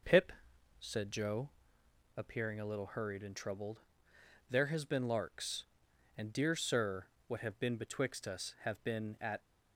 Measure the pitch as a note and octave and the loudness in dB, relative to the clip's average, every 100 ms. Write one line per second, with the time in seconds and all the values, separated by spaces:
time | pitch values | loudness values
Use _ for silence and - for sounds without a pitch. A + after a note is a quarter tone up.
0 | - F3+ - - - - - - - A2+ | 10 8 8 -18 -20 -20 -20 -16 -6 -4
1 | G2+ G#2+ G#2 G#2+ C#3 - - - - - | -2 -2 -2 -2 -4 -12 -20 -20 -20 -20
2 | _ - - B2 A2 G#2+ G#2 G#2+ G2 - | _ -10 -6 -2 -2 -2 -4 -4 -4 -4
3 | G#2+ G2 G2+ G2 A2 G2 G#2 A2+ - _ | -4 -4 -8 -6 -6 -4 -6 -8 -16 _
4 | - - - - - B2 C#3+ D#3+ C#3+ C#3 | -20 -20 -20 -20 0 2 4 0 0 0
5 | B2 A2+ F2+ - - - - _ _ _ | 2 0 -2 -8 -6 -6 -10 _ _ _
6 | - - G#2+ A2 D3+ E3 - B2+ G#2 F#2+ | -16 -8 -4 2 2 2 2 2 2 -2
7 | - _ _ A#2 A#2 - B2 A#2 A2+ - | -8 _ _ -4 -4 0 0 0 -4 0
8 | C3 - - F#2 - - A2+ G#2 B2 A2+ | 0 0 -6 -6 -8 -4 -4 -2 -2 0
9 | G#2+ G#2 A2 G#2 _ _ _ | -2 -4 -4 -4 _ _ _